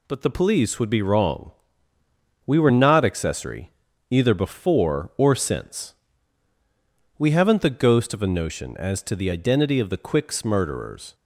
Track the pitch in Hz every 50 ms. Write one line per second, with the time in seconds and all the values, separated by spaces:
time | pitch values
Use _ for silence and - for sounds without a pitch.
0 | _ _ 139 131 - 143 - - 180 196 220 170 113 - - - 120 104 117 110
1 | 101 95 101 107 101 82 67 - - - _ _ _ _ _ _ _ _ _ _
2 | _ _ _ _ _ _ _ _ _ - 135 165 156 143 123 123 135 143 156 160
3 | 135 101 - - - 82 71 - - 64 55 55 - - _ _ _ _ _ _
4 | _ _ 123 131 127 120 107 87 98 - - - - 180 170 123 90 78 71 71
5 | 80 - _ - 135 143 131 - - - 95 65 - - - - - - _ _
6 | _ _ _ _ _ _ _ _ _ _ _ _ _ _ _ _ _ _ _ _
7 | _ _ _ _ 147 151 151 170 185 214 226 202 - 156 123 - - 120 117 117
8 | 113 - - 98 104 95 90 87 82 80 - - - 64 57 - 78 95 98 -
9 | - - - 90 98 92 87 85 85 120 127 143 151 143 143 131 110 92 92 -
10 | - - - 151 147 - - - - 110 104 98 90 73 67 60 55 55 52 -
11 | - - _ _ _